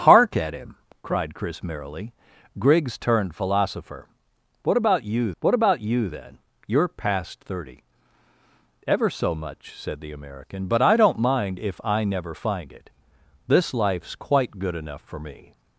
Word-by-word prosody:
"Hark 240 -2 +10
at 80 -2 -1
him!" - - -14 0.3
cried - - -3
Chris 85 0 -7
merrily. 80 +5 -8 0.5
"Griggs 140 +2 +4
turned 105 -8 +1
philosopher. 100 -2 -2 0.6
What - - +2
about 215 - +3
you 110 +1 -1
what - - +3
about 220 -7 +4
you 110 0 0
then? 75 - -12 0.3
You're 140 +11 +3
past 100 - -4
thirty." 85 -10 -9 1.0
"Ever - - +3
so 85 - -2
much," 80 -3 -10
said - - -8
the 75 0 -10
American, 75 +6 -10
"but 115 +5 +2
I 215 - +7
don't 215 - +5
mind 115 -7 0
if 100 -4 -5
I 110 -1 0
never 90 -5 -3
find 95 - -4
it. - - -21 0.6
This 175 - +4
life's 100 -7 -1
quite 130 -8 0
good 90 -2 -3
enough 75 -3 -9
for - - -12
me." 75 -2 -14
100 Hz, 155 wpm, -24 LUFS, 85-120 Hz, 1.0 s, Hark